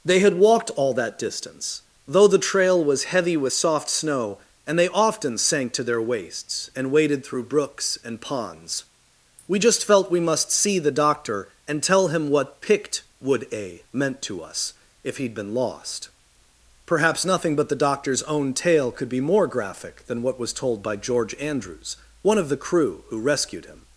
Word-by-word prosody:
They 180 +3 +5
had 200 -1 +5
walked 225 +3 +6
all 135 -2 0
that - - -3
distance, - - -6 0.2
though 190 +9 +8
the 195 -1 +4
trail 185 -3 +3
was 140 -2 +1
heavy 175 -2 +1
with 135 -4 -1
soft 150 -3 +1
snow 130 -10 -1 0.3
and 150 +3 -2
they 175 +1 +5
often 215 - +1
sank 130 -5 +2
to 135 - -1
their 120 -1 -1
waists 120 +2 -5
and 130 0 -4
waded 145 -3 +3
through 125 -2 -6
brooks 140 +3 -1
and 115 -1 -11
ponds. 85 -8 -6 0.6
'We 195 +3 0
just 235 +1 +5
felt 200 -2 +5
we 175 - +3
must 155 -2 +1
see 205 -2 +4
the 150 -4 +1
doctor 150 -9 0 0.2
and 150 0 -3
tell 190 +3 +4
him 155 -4 -1
what 140 -1 0
'picked 210 -1 0 0.2
wood 135 +1 -1
'a' 90 -5 -10
meant 135 -2 -3
to - - -7
us, - - -4 0.3
if - - -6
he'd 125 -5 -6
been 105 -1 -8
lost.' 125 0 -5 0.8
Perhaps 165 -1 +3
nothing 175 -4 +1
but 150 - 0
the 145 - 0
doctor's 140 -3 0
own 145 -3 -2
tale 155 -8 +2
could 135 - -7
be 125 +1 -3
more 175 +11 +3
graphic - - -8
than 120 -1 -6
what 130 0 -2
was 120 -2 -4
told 120 -7 -3
by 110 -1 -4
George 115 +3 -2
Andrews, 145 -2 -7 0.3
one 210 +2 +4
of 170 -8 -1
the 145 - 0
crew 175 +3 -1
who 110 - -7
rescued 145 +4 -1
him." - - -23
145 Hz, 185 wpm, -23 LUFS, 125-175 Hz, 0.8 s, though